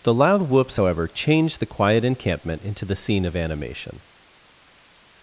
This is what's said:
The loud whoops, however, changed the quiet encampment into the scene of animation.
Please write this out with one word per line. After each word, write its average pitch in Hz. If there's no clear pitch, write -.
The 120
loud 180
whoops, 131
however, 87
changed 160
the -
quiet 110
encampment 87
into 104
the 95
scene 98
of 85
animation. 78